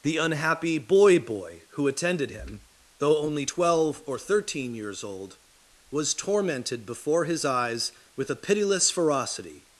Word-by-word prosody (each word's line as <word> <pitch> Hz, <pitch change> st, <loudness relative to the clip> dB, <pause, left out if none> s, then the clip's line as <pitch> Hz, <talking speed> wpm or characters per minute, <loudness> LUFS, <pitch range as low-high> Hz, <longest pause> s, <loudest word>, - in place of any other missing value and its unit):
The 150 Hz, +2 st, 0 dB
unhappy 160 Hz, +1 st, 0 dB
boy 190 Hz, +3 st, +7 dB
boy 100 Hz, -, -9 dB
who 145 Hz, -1 st, -1 dB
attended 140 Hz, -1 st, -1 dB
him, 105 Hz, -1 st, -14 dB, 0.4 s
though 150 Hz, +2 st, +4 dB
only 150 Hz, -2 st, -3 dB
twelve 160 Hz, -2 st, +1 dB
or 130 Hz, -3 st, -5 dB
thirteen 190 Hz, -, -2 dB
years 105 Hz, -3 st, -9 dB
old, 95 Hz, -1 st, -12 dB, 0.5 s
was 150 Hz, +1 st, 0 dB
tormented 155 Hz, -, -2 dB
before 150 Hz, -, -1 dB
his 165 Hz, -2 st, -2 dB
eyes 120 Hz, -3 st, -1 dB, 0.2 s
with 135 Hz, -, -6 dB
a -, -, -2 dB
pitiless 200 Hz, -2 st, +3 dB
ferocity. 155 Hz, -6 st, -2 dB
150 Hz, 140 wpm, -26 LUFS, 125-170 Hz, 0.5 s, boy